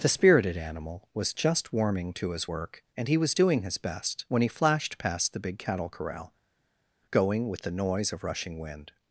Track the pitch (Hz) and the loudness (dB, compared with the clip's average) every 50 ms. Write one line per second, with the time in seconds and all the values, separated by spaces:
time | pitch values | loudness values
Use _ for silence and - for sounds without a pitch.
0 | - 147 - - - 190 180 131 98 95 85 85 80 78 78 80 78 80 85 90 | 2 0 2 6 8 8 8 8 6 2 -2 -2 -4 -6 -6 -6 -8 -8 -8 -10
1 | _ _ _ 107 101 - - - - 156 165 - - - - 110 110 107 98 90 | _ _ _ -2 -2 -2 -2 0 2 2 2 2 -2 -2 -2 0 2 2 0 0
2 | 87 87 85 - - 90 87 82 - - 82 78 82 - - - _ _ _ - | -2 -4 -6 -4 -4 -4 -4 -4 -6 -6 -6 -6 -6 -10 -12 -20 _ _ _ -6
3 | 117 117 156 160 160 143 - - 185 185 160 123 95 95 - - - 92 85 92 | 0 0 2 2 2 2 4 4 4 4 4 2 0 -4 -8 -6 -6 -6 -6 -4
4 | - - - - - _ 127 117 120 113 - - 160 151 151 151 - - - _ | -6 -6 -8 -8 -6 _ 2 2 2 2 2 2 2 4 4 2 -2 -6 -10 _
5 | - 95 87 87 - - - 101 98 95 92 - - - 98 92 85 85 - - | -4 -4 -2 -2 -4 -4 -4 -4 -6 -6 -8 -6 -4 -4 -2 -2 -4 -6 -6 -6
6 | 80 82 71 - 82 - _ _ _ _ _ _ _ _ _ _ _ _ _ _ | -6 -6 -6 -8 -12 -14 _ _ _ _ _ _ _ _ _ _ _ _ _ _
7 | _ _ - 113 95 98 104 110 120 113 92 - - 90 87 92 98 95 92 98 | _ _ 2 4 4 4 2 0 -2 -4 -6 -4 -4 -4 -2 0 0 0 0 0
8 | 107 - - 80 - 85 78 - - 90 82 80 80 78 76 76 73 - _ _ | -2 -4 -6 -6 -6 -6 -6 -6 -6 -8 -8 -8 -8 -10 -10 -12 -14 -18 _ _
9 | _ _ | _ _